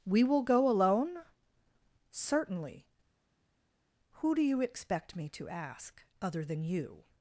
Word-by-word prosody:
"We 210 Hz, +5 st, +6 dB
will 285 Hz, +3 st, +4 dB
go 250 Hz, +1 st, +5 dB
alone?" 230 Hz, -, +3 dB, 0.9 s
"Certainly. 195 Hz, -, -3 dB, 1.3 s
Who 315 Hz, 0 st, +1 dB
do 315 Hz, -, +3 dB
you 270 Hz, -3 st, +2 dB
expect 200 Hz, -9 st, -4 dB
me 155 Hz, -3 st, -8 dB
to -, -, -12 dB
ask 150 Hz, -6 st, -11 dB, 0.2 s
other 170 Hz, -4 st, -4 dB
than 160 Hz, 0 st, -5 dB
you?" 170 Hz, -2 st, -5 dB
200 Hz, 125 wpm, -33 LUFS, 170-270 Hz, 1.3 s, We